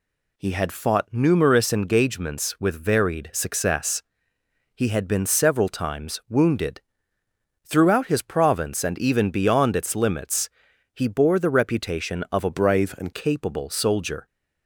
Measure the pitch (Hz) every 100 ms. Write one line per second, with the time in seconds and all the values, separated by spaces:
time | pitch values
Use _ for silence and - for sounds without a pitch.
0 | _ _ _ _ 98 92 92 - 120 107
1 | - 117 143 175 147 123 110 110 95 113
2 | 131 92 85 73 - - 98 80 85 110
3 | 98 80 76 - - - 98 76 - -
4 | _ _ _ _ _ _ _ _ 127 107
5 | 95 101 95 - 151 131 95 - 80 73
6 | 78 - _ 113 165 123 78 - _ _
7 | _ _ _ _ _ _ _ 151 165 226
8 | 262 147 - 165 160 92 76 - 87 87
9 | 127 117 101 98 98 123 131 92 - 107
10 | 113 78 64 - - _ _ _ _ -
11 | 127 101 147 185 170 135 117 113 - 82
12 | - 90 - 98 92 90 98 98 98 -
13 | 90 - 151 147 95 73 71 - 110 104
14 | 85 76 - _ _ _